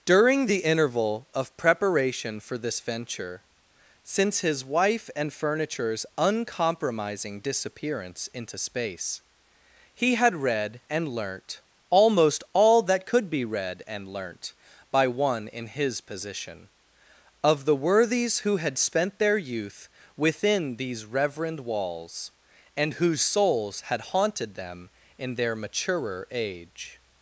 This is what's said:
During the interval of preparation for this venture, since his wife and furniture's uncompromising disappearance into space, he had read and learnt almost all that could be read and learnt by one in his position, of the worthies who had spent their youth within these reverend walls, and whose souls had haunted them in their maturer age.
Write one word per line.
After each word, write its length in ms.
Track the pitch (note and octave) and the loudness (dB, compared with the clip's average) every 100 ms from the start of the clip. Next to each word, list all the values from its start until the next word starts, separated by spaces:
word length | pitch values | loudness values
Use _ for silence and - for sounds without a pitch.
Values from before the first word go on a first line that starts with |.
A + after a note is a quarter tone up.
During 420 | - F#3 A#3+ C#4 B3+ | 6 6 8 4 2
the 160 | G3 | 2
interval 640 | D#3+ D#3+ D3 A#2+ G#2+ G#2+ C3 | 4 4 4 2 0 -2 -4
of 240 | C3 C3 - | -6 -6 2
preparation 800 | E3+ E3 G3 D#3+ C3 - A#2 G#2+ | 4 4 4 4 2 -2 -6 -8
for 180 | - B2 | -8 -6
this 220 | A#2 - | -4 -4
venture, 640 | - A#2 A#2 - F2+ F2+ _ _ _ _ _ _ | -4 -6 -6 -8 -8 -10 _ _ _ _ _ _
since 360 | - - G3 - | -2 2 2 2
his 260 | E3+ C#3 | 0 -2
wife 460 | C3 D3+ G3 A3+ - | -2 2 2 2 -6
and 160 | D3 D3 | -6 -6
furniture's 760 | - D3+ D#3 D3+ - A#2 A2 - - | -2 -2 -2 -4 -2 -2 -2 -6 0
uncompromising 1200 | F3 A3 A#3 - E3 E3 C#3+ A2+ G#2 G#2 G#2+ G2+ | 0 2 -4 0 0 0 -4 -4 -6 -6 -8 -6
disappearance 880 | C#3 C3 - - D3 C3+ F2+ F2+ - | -6 -4 -6 -6 -6 -4 -6 -8 -8
into 240 | B2+ A2+ G2 | -8 -10 -6
space, 640 | - B2+ A2+ F2 - - _ _ _ _ _ _ _ | -6 -4 -4 -4 -8 -8 _ _ _ _ _ _ _
he 220 | - B3 | -2 0
had 200 | A#3 A#3+ | 4 2
read 460 | E3+ C3+ A2 G#2 A#2+ _ | 2 0 0 -2 -8 _
and 200 | D#3 D#3+ | -4 -2
learnt 520 | A#2 G2 F#2+ - - _ _ _ | -4 -6 -8 -12 -18 _ _ _
almost 560 | F#3 A3 G3+ D#3 - - | 6 6 6 4 4 -2
all 280 | F#3 A3 A3+ | 4 6 6
that 240 | F#3 F#3+ - | 4 0 2
could 220 | A#3+ G3 | 0 2
be 140 | D3 | -4
read 400 | A#2 G#2+ F#2+ F2+ - | -2 -4 -4 -8 -10
and 180 | G#2 F#2+ | -10 -8
learnt 460 | G2 F#2 - - _ - - _ | -8 -8 -10 -14 _ -20 -20 _
by 200 | C3+ C3 | 2 2
one 400 | B2 C#3 A#2 G#2+ | 2 0 0 -6
in 180 | A#2 A2+ | -10 -10
his 320 | C#3 C#3+ A2 | -2 -2 -2
position, 680 | - G2+ G2+ F#2+ - E2 F#2 _ _ _ _ _ _ _ | -10 -10 -10 -10 -12 -16 -20 _ _ _ _ _ _ _
of 220 | D3 D3+ | 2 2
the 100 | C3+ | 2
worthies 640 | C#3 D3+ G3+ A#3 B3 A#3+ - | 2 4 4 4 2 0 0
who 160 | G#3 | 0
had 240 | G3 D#3+ C3+ | 0 -2 -2
spent 400 | - D#3+ F#3 - | 0 0 -2 0
their 180 | G#3 G#3 | 0 0
youth 520 | C#3 A#2 G2+ - - _ - | -2 -6 -6 -10 -20 _ -20
within 640 | - D#3 - G#3 G#3 D3 A#2 | 0 0 2 2 2 -2 -6
these 280 | C3 A#2 | -6 -8
reverend 540 | G#2+ B2+ C#3+ C#3+ D#3+ D#3+ | -4 0 0 -2 -6 -6
walls, 720 | A#2 G#2+ F#2 E2+ E2 - - _ _ _ _ - | -4 -2 -2 -6 -10 -12 -12 _ _ _ _ -2
and 160 | D3+ | -2
whose 260 | - E3+ D3+ | 2 0 2
souls 600 | - G3+ G3+ B2 G#2 - | 2 2 2 2 -2 -8
had 200 | - A#2+ | -6 -6
haunted 540 | - F#3 G#3+ - A2 | -2 0 0 -2 -8
them 380 | F#2+ F2+ F2+ F2+ _ _ - | -8 -12 -12 -16 _ _ -10
in 160 | B2+ | -8
their 220 | A#2+ A#2 A2 | -2 -2 -2
maturer 720 | G#2 - - F3 A2+ F#2 - | -6 -4 -2 -2 -2 -6 -6
age. 720 | A#2+ G#2+ F2+ F2 - - - _ _ | -4 -4 -6 -14 -18 -18 -18 _ _